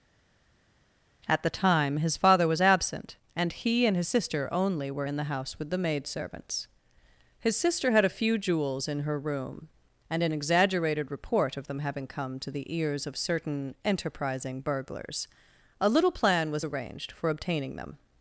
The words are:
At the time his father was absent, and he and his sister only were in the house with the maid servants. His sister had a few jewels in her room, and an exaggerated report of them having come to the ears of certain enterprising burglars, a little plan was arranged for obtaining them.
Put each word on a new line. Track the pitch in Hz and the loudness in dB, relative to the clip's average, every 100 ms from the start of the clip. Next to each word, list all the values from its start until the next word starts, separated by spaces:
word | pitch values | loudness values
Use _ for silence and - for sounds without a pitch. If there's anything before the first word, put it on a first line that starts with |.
| _ _ _ _ _ _ _ _ _ _ _ _ - | _ _ _ _ _ _ _ _ _ _ _ _ 0
At | 156 | 0
the | 165 | 0
time | - 190 165 143 147 | 2 4 4 4 2
his | 160 - | 0 4
father | 190 185 165 | 6 6 4
was | 160 | 4
absent, | 190 185 - - - - _ | 6 4 2 -6 -12 -20 _
and | - 175 | -4 -2
he | - 226 233 | -2 0 4
and | 240 | 4
his | 180 175 | 2 2
sister | 247 - 151 135 | 0 0 -4 -2
only | 175 190 170 139 | 0 0 0 -4
were | 139 | -2
in | 139 147 | -2 -2
the | |
house | 147 139 135 - | -2 -4 -6 -8
with | 151 | -4
the | 185 | -2
maid | 175 147 139 | 0 -2 -4
servants. | - - - - - - _ _ _ _ _ _ _ | -8 -8 -10 -8 -8 -8 _ _ _ _ _ _ _
His | 226 208 | -4 0
sister | 339 339 262 | 0 0 4
had | 220 | 4
a | 196 | 4
few | - 226 226 | 2 0 2
jewels | 190 165 143 135 147 | 0 0 0 -4 -4
in | 143 | -4
her | 147 147 | -2 -2
room, | 147 139 127 - 156 _ _ _ _ | -2 -4 -6 -10 -16 _ _ _ _
and | 165 | 0
an | 170 | 0
exaggerated | 156 143 170 196 185 160 151 139 | 0 2 4 4 2 0 0 -4
report | 143 - 220 147 - | -6 0 2 2 -2
of | 135 | -6
them | 143 | -4
having | 147 139 135 | -4 -4 -8
come | - 131 131 | -6 -6 -6
to | - | -6
the | 143 - | -6 -4
ears | 165 156 143 | -2 -2 -2
of | 147 - | -6 -6
certain | - 165 - 143 135 - | -2 -2 -2 -4 -6 -4
enterprising | 208 196 160 - 139 131 131 131 | -2 0 -4 -4 -4 -4 -6 -6
burglars, | 131 139 131 - - - - _ _ _ _ _ | -2 -4 -4 -10 -8 -10 -10 _ _ _ _ _
a | 208 | 4
little | 262 359 | 6 4
plan | 349 208 180 156 | 4 2 4 2
was | 151 | -2
arranged | 151 139 120 - - | -2 -4 -6 -10 -12
for | - 160 | -4 -2
obtaining | 156 - 160 131 78 | -2 -2 -2 -2 -8
them. | - 147 _ _ | -10 -14 _ _